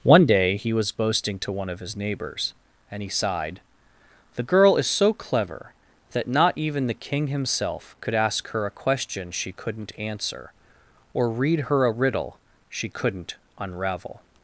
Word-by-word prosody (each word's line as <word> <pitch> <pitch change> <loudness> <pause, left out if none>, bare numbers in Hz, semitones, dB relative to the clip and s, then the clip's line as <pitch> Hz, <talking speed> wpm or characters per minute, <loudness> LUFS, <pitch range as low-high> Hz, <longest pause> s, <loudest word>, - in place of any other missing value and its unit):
One 175 +1 +11
day 95 -6 +5
he 115 +2 -3
was 110 -2 +1
boasting 110 -2 0
to 100 - -3
one 95 -1 -5
of 90 -1 -7
his 100 +5 -8
neighbors, 100 0 -4 0.4
and 105 0 -8
he 100 - -7
sighed, - - -2 0.8
"The 120 - -3
girl 195 +8 +7
is - - +2
so 205 +1 +5
clever - - -4 0.4
that - - -2
not 155 +8 +4
even 145 -4 -1
the 115 - -1
King 145 +5 -3
himself 135 -2 -2
could - - -5
ask 110 -1 +1
her 110 -2 -2
a 100 - -4
question 100 -8 -2
she 95 +1 -4
couldn't 110 +2 -8
answer, 105 -1 -5 0.6
or 120 -2 +2
read 140 +8 +1
her 140 -1 +2
a 120 - +4
riddle 130 +4 -1 0.3
she - - -4
couldn't 90 -3 -4 0.2
unravel." 95 -1 -6
110 Hz, 165 wpm, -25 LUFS, 100-135 Hz, 0.8 s, One